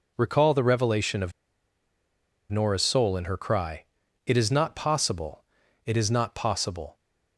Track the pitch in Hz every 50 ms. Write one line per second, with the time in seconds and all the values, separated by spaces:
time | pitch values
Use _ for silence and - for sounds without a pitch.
0 | _ _ _ - 117 - - 143 151 156 143 135 120 123 127 123 127 117 107 107
1 | 104 - - 104 95 90 - _ _ _ _ _ _ _ _ _ _ _ _ _
2 | _ _ _ _ _ _ _ _ _ - 104 107 107 104 98 92 - - - 135
3 | 120 101 95 92 87 87 95 - - - 113 98 87 80 80 - _ _ _ _
4 | _ _ _ _ _ - 120 120 117 104 135 143 156 - - - - 151 156 139
5 | - - 104 85 80 76 - _ _ _ _ _ _ _ _ _ _ 120 110 117
6 | 107 101 120 120 117 113 _ - - 113 101 - - 107 90 87 76 - _ _
7 | _ _ _ _ _ _ _